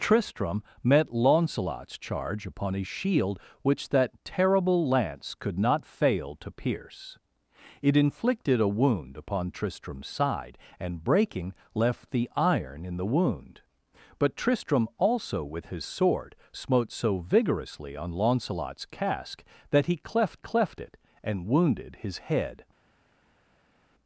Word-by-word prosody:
Tristram 215 - +2 0.2
met 145 +1 +5
Launcelot's 130 - +2
charge 105 0 -5
upon 95 +1 -4
his 95 -1 -3
shield, 150 - 0 0.2
which 140 +1 +1
that 130 -3 +4
terrible 185 -4 +3
lance 130 -5 0
could - - -5
not - - +3
fail - - 0
to - - -11
pierce. - - -7 0.6
It 140 0 +5
inflicted 145 - +3
a 110 - +4
wound 100 - +1
upon 90 0 -4
Tristram's 65 - -7
side, - - -2 0.2
and, 90 -2 -6
breaking, 95 - +2 0.2
left 115 +2 0
the 125 -3 0
iron 70 +5 +1
in 90 -1 -6
the 90 - -3
wound. 150 - 0 0.6
But - - +2
Tristram 145 - +1
also 210 - +1
with 80 +4 -8
his - - -7
sword - - 0 0.2
smote 125 -4 +1
so 105 -5 0
vigorously 75 -4 0
on 85 +4 -6
Launcelot's 110 +7 -1
casque - - -4 0.3
that 145 0 +5
he 175 0 0
cleft 220 +5 -1
cleft 230 -5 -1
it, - - -13 0.3
and 100 -4 -4
wounded 145 +1 +2
his 100 -5 -6
head. - - -3
120 Hz, 130 wpm, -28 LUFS, 95-155 Hz, 0.6 s, met